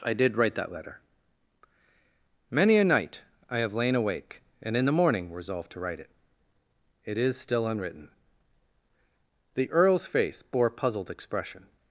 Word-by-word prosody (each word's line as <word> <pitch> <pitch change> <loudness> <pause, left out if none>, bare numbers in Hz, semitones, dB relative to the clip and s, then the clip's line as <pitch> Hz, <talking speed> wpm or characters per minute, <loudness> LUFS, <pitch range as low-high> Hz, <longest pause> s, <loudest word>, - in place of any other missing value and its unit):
I 115 - 0
did 130 -1 +2
write 115 -2 +3
that - - -5
letter. - - -13 1.5
Many 215 +3 +6
a 205 - +7
night 185 - +2 0.3
I 120 - -2
have 115 -3 -1
lain 120 +3 +1
awake, 110 -4 -3 0.2
and 115 +1 -4
in 125 +2 +3
the 140 - +3
morning 140 - +2
resolved 90 0 -9
to - - -13
write 90 -2 -6
it. - - -17 1.0
It 105 - -6
is 130 +2 +1
still 120 -3 -1
unwritten." 90 -9 -6 1.5
The 130 0 -1
Earl's 180 +2 +5
face - - -1
bore 120 -2 +1
puzzled 115 -5 -3
expression. - - -8
115 Hz, 150 wpm, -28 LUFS, 105-130 Hz, 1.5 s, a